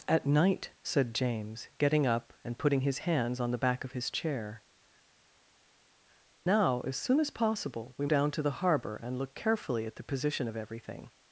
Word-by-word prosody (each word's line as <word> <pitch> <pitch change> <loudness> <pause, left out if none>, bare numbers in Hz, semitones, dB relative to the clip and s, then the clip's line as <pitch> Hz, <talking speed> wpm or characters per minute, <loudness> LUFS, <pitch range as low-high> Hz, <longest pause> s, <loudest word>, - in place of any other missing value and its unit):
"At 160 - +3
night," 155 +7 +4
said 130 -6 +1
James, 115 -2 -2
getting 145 -1 +4
up 115 0 0
and 120 -1 -6
putting 140 -3 +3
his 135 -1 0
hands 125 -8 0
on 120 -1 0
the 125 - 0
back 125 +1 +1
of 130 - -8
his 125 -3 -2
chair. 115 -9 -4 1.8
"Now, 185 -11 +4
as 130 0 -4
soon 260 - +3
as 300 -2 +2
possible, 140 - -2
we 145 - -1
down 145 0 +3
to 150 - -2
the 145 - +2
harbour 155 - +2
and 125 +2 -6
look 135 +1 -5
carefully 170 - 0
at 110 - -9
the - - -11
position 140 -1 -1
of 115 -1 -5
everything." 115 +1 -9
130 Hz, 180 wpm, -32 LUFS, 120-150 Hz, 1.8 s, night